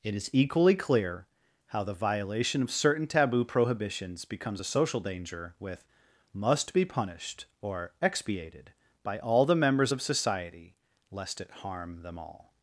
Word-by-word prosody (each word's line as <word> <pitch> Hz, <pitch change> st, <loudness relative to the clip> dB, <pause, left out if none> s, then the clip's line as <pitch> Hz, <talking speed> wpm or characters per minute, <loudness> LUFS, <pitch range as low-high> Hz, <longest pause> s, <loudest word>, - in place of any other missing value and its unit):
It 105 Hz, -1 st, -4 dB
is 100 Hz, 0 st, -5 dB
equally 165 Hz, +8 st, +6 dB
clear 95 Hz, -, 0 dB, 0.4 s
how 105 Hz, -1 st, -3 dB
the 105 Hz, +1 st, -6 dB
violation 105 Hz, +6 st, -1 dB
of 125 Hz, -1 st, -2 dB
certain 150 Hz, +1 st, +3 dB
taboo 140 Hz, -6 st, +4 dB
prohibitions 105 Hz, -8 st, -1 dB
becomes 105 Hz, -4 st, -8 dB
a -, -, -9 dB
social 130 Hz, +5 st, +1 dB
danger 90 Hz, -3 st, -9 dB
with 95 Hz, -3 st, -11 dB, 0.5 s
must 130 Hz, +9 st, +1 dB
be 185 Hz, 0 st, +4 dB
punished 90 Hz, -, -6 dB
or 95 Hz, -4 st, -7 dB
expiated 90 Hz, -6 st, -3 dB, 0.3 s
by -, -, -5 dB
all 120 Hz, +4 st, +4 dB
the 175 Hz, -, +5 dB
members 135 Hz, -3 st, +4 dB
of 135 Hz, -2 st, -1 dB
society 90 Hz, -, -2 dB, 0.4 s
lest -, -, -8 dB
it -, -, -11 dB
harm 85 Hz, -3 st, -9 dB
them 85 Hz, -1 st, -12 dB
all. 80 Hz, -, -16 dB
105 Hz, 150 wpm, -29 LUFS, 90-135 Hz, 0.5 s, equally